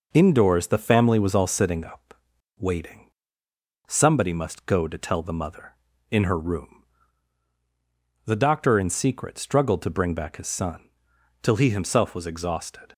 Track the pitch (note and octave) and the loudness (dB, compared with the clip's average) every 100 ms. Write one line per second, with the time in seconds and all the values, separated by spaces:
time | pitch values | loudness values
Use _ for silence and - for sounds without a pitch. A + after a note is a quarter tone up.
0 | _ D3 F#3+ C3+ G2 F2 - A2 - A#2 | _ 4 6 6 4 2 0 -4 2 4
1 | A#2 A2+ G2 G2 F#2 - F#2+ E2+ D#2+ - | 4 2 2 0 0 0 -2 -2 -8 -18
2 | _ - _ _ _ _ F#2 E2+ E2 - | _ -20 _ _ _ _ -6 -4 -8 -20
3 | _ _ _ _ _ _ _ _ _ - | _ _ _ _ _ _ _ _ _ 2
4 | D3 D3 F#2 E2 D#2+ - - F#2+ D#2+ - | 2 4 0 -4 -6 -10 -2 -2 -2 -8
5 | - F2 E2+ E2 D#2 - - _ _ _ | -4 -4 -4 -8 -8 -12 -20 _ _ _
6 | _ A2 F#2 F2 E2 E2 - _ _ _ | _ 0 0 -2 -2 -6 -8 _ _ _
7 | _ _ _ _ _ _ _ _ _ _ | _ _ _ _ _ _ _ _ _ _
8 | _ _ - G#2+ C#3 D3+ C#3 G#2+ F#2 - | _ _ -6 0 0 2 2 2 2 0
9 | C#3 - - - - C#3 C3 F2+ G2 F2 | -2 -2 -12 -14 0 0 2 -2 -2 -2
10 | F2 E2 D2+ - - - F#2 D#2+ _ _ | -2 -2 -8 -10 -10 -6 -6 -6 _ _
11 | _ _ _ _ - G#2+ C3+ G2+ E2+ B2 | _ _ _ _ -2 2 2 0 0 0
12 | G2+ F2+ E2+ D#2+ F2 E2 - - - | 0 -4 -10 -6 -4 -6 -8 -18 -20